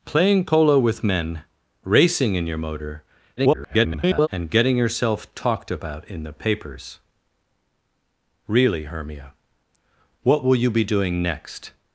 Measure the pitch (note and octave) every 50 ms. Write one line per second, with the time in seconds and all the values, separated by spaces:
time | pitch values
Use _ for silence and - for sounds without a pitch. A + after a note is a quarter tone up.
0 | _ - - D3+ F3+ G3+ G3+ F#3+ F3+ - D#3 D#3+ D#3+ D3+ C#3+ C#3 A#2+ A#2 G#2+ -
1 | - G#2 F#2+ F2 E2 E2 E2 D#2+ - _ _ _ _ _ _ _ _ F#2+ G2 C3
2 | E3+ E3+ - - C3+ A2 F#2+ F2+ E2+ E2 D#2+ D#2+ D#2+ D#2 D#2 D2+ D2+ D2+ D2+ D2+
3 | _ _ _ _ _ _ _ - C3+ C3 D#3 - - _ - G#2+ A#2 E2+ D#2+ D2+
4 | - F3+ F#3 - D3+ - - F2+ E2+ D#2+ E2 A2+ A#2 C3 B2+ B2 A#2+ A2 - -
5 | B2 A2+ G#2+ - - _ _ - - B2 A2+ - - - F#2 D#2+ - D#2 D2 D#2
6 | - - G2 E2 D#2 D2+ D2+ _ - A2 G#2+ - - D2 C2 C2+ - - - _
7 | _ _ _ _ _ _ _ _ _ _ _ _ _ _ _ _ _ _ _ _
8 | _ _ _ _ _ _ _ _ _ - G#2 B2 C3 A#2 F2+ D#2+ D2+ D2 E2 D#2+
9 | D#2 D2+ D2+ C#2+ C#2+ C#2+ _ _ _ _ _ _ _ _ _ _ _ _ _ _
10 | _ _ _ _ _ B2 D3 D3 B2+ C3 C3 A#2+ A#2+ B2 G#2 A2+ G#2+ G#2 A2 G2+
11 | G2 F2+ F2 F2 F2 F2 D#2+ D2+ - - - - - - _ _ _ _